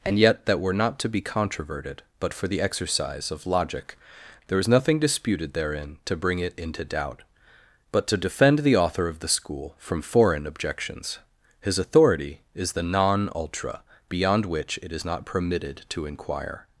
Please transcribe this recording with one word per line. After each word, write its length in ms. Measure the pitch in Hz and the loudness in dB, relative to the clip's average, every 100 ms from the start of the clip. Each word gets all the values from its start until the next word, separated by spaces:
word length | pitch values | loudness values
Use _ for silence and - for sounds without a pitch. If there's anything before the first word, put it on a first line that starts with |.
And 140 | - 104 | 2 6
yet 280 | 110 - | 6 6
that 140 | - 95 | 0 0
were 140 | 92 | 2
not 260 | 95 117 139 | 2 0 0
to 100 | 123 | -2
be 120 | 110 | -2
controverted 800 | - 107 104 - 76 73 71 - _ _ | -2 -2 -2 -4 -8 -8 -10 -12 _ _
but 140 | 87 | -6
for 140 | - 95 | -4 -2
the 140 | 92 | 0
exercise 720 | 95 - 87 - 69 71 - | 0 -2 -2 -2 -2 -6 -8
of 140 | 78 | -8
logic; 540 | 90 90 80 - - - - - - - - | 0 0 0 -4 -12 -20 -20 -20 -20 -20 -2
there 100 | 95 | 0
is 100 | 95 | 4
nothing 320 | 123 139 156 | 4 4 2
disputed 540 | 151 - - 92 78 | 2 0 0 -2 -2
therein 440 | 82 76 73 73 80 | -2 -2 -4 -8 -12
to 100 | - | -6
bring 240 | 85 90 90 | 0 0 0
it 180 | 87 - | -2 -4
into 280 | 82 78 | -8 -6
doubt, 380 | 78 76 71 64 - _ _ - _ _ _ | -4 -4 -4 -8 -20 _ _ -20 _ _ _
but 140 | 104 - | -2 0
to 180 | 101 | 0
defend 340 | 92 - 139 147 | -2 6 6 6
the 160 | 143 | 4
author 320 | 110 85 - 85 | 4 4 0 -4
of 120 | 80 | -4
the 80 | - | -2
school 480 | - - 71 71 - | -2 -2 -10 -10 -14
from 240 | - 90 | -6 -4
foreign 460 | - 120 107 76 76 | 2 6 6 4 -4
objections; 720 | 76 78 - - - - - _ _ _ _ | -6 -6 -6 -8 -8 -10 -12 _ _ _ _
his 160 | 101 92 | -2 -2
authority 640 | - 156 156 82 73 78 _ | 2 4 6 4 -4 -12 _
is 160 | - 90 | -8 -6
the 120 | 92 | -4
non 460 | 85 95 95 101 101 | -2 2 2 2 0
ultra, 480 | 82 80 - 64 - _ - _ | -4 -6 -6 -8 -10 _ -20 _
beyond 380 | 87 92 104 92 | -2 2 2 0
which 320 | 80 73 - | -4 -4 -10
it 100 | - | -8
is 140 | 80 | -8
not 180 | 85 80 | -6 -6
permitted 600 | - 95 87 87 69 69 - | -4 -2 0 -2 -4 -10 -10
to 180 | - 76 | -8 -6
inquire. 580 | 71 - 71 67 - - _ | -8 -6 -6 -6 -10 -16 _